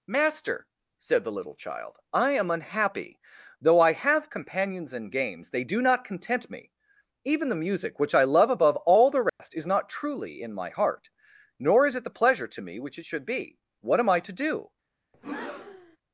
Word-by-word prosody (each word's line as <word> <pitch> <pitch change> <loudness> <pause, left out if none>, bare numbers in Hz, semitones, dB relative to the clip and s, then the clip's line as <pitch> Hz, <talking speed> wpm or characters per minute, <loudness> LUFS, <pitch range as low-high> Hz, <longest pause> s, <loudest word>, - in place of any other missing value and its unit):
"Master," 310 - 0 0.3
said - - 0
the - - -6
little 465 - -8
child, - - -11
"I 275 - +3
am 205 -10 0
unhappy. 195 +5 -3 0.4
Though 165 +1 +6
I 165 -1 +7
have 300 - +1
companions 185 -7 -5
and 110 -5 -9
games, 110 -10 -4
they 125 - -2
do 195 - -2
not 250 0 +3
content 235 +6 -4
me. - - -15 0.5
Even 310 +1 0
the 165 -8 -3
music 190 -1 -4
which 145 - 0
I - - +8
love 140 - +5
above 160 - +4
all 220 +10 +6
the 275 -2 +2
rest - - -4
is 160 +1 -7
not 195 +2 0
truly 290 -2 -7
in - - -10
my - - -8
heart; 445 - -2 0.5
nor 285 - +6
is 285 -3 0
it 255 - -5
the - - -12
pleasure 250 +2 +4
to - - -11
me 85 +1 -12
which 140 +3 -10
it 170 - -12
should 165 -3 -7
be. 240 +3 -6 0.2
What - - +2
am 240 - +2
I 180 -2 +4
to 200 - -13
do?" 310 - -4
205 Hz, 190 wpm, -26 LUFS, 165-275 Hz, 0.5 s, I